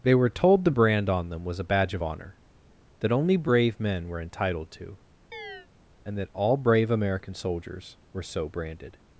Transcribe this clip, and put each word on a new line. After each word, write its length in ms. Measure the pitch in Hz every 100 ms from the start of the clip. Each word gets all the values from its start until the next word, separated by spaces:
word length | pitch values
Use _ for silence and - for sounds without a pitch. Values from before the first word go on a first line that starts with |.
They 120 | 127
were 140 | 127 123
told 360 | - 180 196
the 60 | 175
brand 400 | 127 113 107 98
on 200 | 92 85
them 140 | 85
was 160 | 87 87
a 40 |
badge 300 | 87 98 95
of 100 | 92
honor, 380 | 80 80 90 - _ _ _ _ _ _
that 120 | 107
only 240 | 123 170
brave 440 | 190 143 120 120 107
men 280 | 107 92 85
were 140 | 85
entitled 480 | 82 - 95 82 -
to, 280 | - 87 95 _ _ _ 440 427 381 381 _ _ _
and 120 | 107 101
that 140 | 95
all 240 | - 101 139
brave 340 | 123 113 113
American 440 | 113 101 95 -
soldiers 640 | 92 92 87 - 92 - - _
were 100 | 95
so 260 | 85 92 78
branded. 500 | 87 80 80 - - _